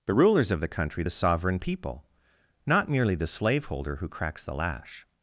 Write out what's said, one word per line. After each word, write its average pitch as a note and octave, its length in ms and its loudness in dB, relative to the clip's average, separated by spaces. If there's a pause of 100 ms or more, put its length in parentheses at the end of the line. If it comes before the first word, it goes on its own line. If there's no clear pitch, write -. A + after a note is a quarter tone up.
The G2 80 2
rulers D#3+ 360 6
of E2 100 0
the D#2+ 60 -2
country E2+ 360 -4
the E2+ 100 0
sovereign F2+ 480 2
people! D2+ 460 -6 (600)
Not E3+ 240 2
merely B2+ 260 2
the E2 120 0
slaveholder D2+ 680 -2
who E2 120 -6
cracks - 360 -6
the C#2+ 100 -8
lash. D2+ 540 -6 (140)